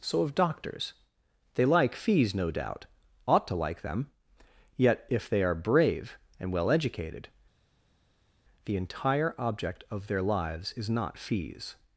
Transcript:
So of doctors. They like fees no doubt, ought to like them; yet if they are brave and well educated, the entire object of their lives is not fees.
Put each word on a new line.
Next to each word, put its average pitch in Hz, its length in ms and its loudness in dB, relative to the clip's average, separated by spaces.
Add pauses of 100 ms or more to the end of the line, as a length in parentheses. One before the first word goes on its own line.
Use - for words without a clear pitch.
So 165 220 0
of 147 100 -2
doctors. - 600 -2 (600)
They 123 120 4
like 147 300 4
fees 139 380 4
no 92 160 0
doubt, 69 380 -6 (400)
ought 175 220 4
to 95 60 -2
like 82 260 -4
them; 104 280 -4 (680)
yet 123 340 2
if 117 200 -2
they 101 140 4
are 90 100 2
brave 110 640 2 (220)
and 92 120 -4
well 90 200 2
educated, 110 580 -2 (1400)
the 104 100 -2
entire 135 600 -2
object 110 540 -4
of 101 160 -8
their 95 160 0
lives 87 500 -2
is 110 160 -6
not 113 260 -2
fees. - 600 -6 (200)